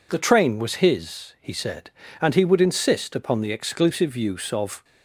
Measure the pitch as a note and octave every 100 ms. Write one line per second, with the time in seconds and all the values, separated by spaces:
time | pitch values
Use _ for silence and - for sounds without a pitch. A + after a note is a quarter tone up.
0 | _ E3 - A#3 D3+ G#2+ A2+ - F#3 G#2
1 | E2 - - _ - - G#2+ D#2 - _
2 | - - D#3+ F3 F3+ F#3 F#3 - - -
3 | - B2+ - A#2 G#2+ G#2+ - - E3+ -
4 | E3 B2 G#2+ F2+ - A2 G2+ - _ _